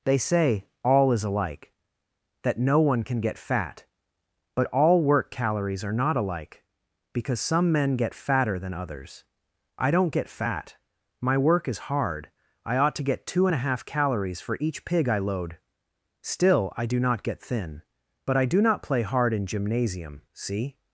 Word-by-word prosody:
They 135 0 +3
say 135 - +2 0.2
all 135 +1 +6
is 115 -3 +1
alike, 100 -7 -4 0.7
that - - 0
no 135 +5 +4
one 135 -7 +3
can 120 -1 -3
get 110 0 -2
fat. - - -3 0.7
But 125 0 +1
all 160 +6 +5
work 145 -1 +3
calories 105 -4 -2
are 105 0 -4
not 130 +8 +1
alike 90 -7 -5 0.5
because 120 0 -2
some 170 +1 +2
men 140 -4 +2
get 120 -2 -1
fatter 130 -8 +1
than 95 0 -7
others. 80 -6 -11 0.5
I 130 - +1
don't 175 -2 +3
get - - -1
fat; - - -5 0.4
my 130 +2 +1
work 160 +5 +3
is 125 -6 -5
hard. 85 - -2 0.4
I 125 +2 -1
ought 145 +2 +3
to 145 - -4
get 135 -1 -2
two 185 +2 +3
and 185 - +2
a 130 -4 -2
half 130 -3 -1
calories 115 -12 -1
for - - -4
each 155 0 -3
pig 170 -6 0
I 110 -3 +2
load. 90 -4 -4 0.6
Still 180 - +2
I 120 - -1
do 125 +1 -1
not 125 -3 0
get - - -5
thin, 85 -11 -6 0.4
but 135 0 +1
I 130 - +3
do 185 +11 +3
not 220 -2 +3
play 130 -4 0
hard 120 +2 +1
in 100 -2 -2
gymnasium, 100 -7 -3
see? 120 +8 -6
125 Hz, 180 wpm, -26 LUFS, 100-140 Hz, 0.7 s, all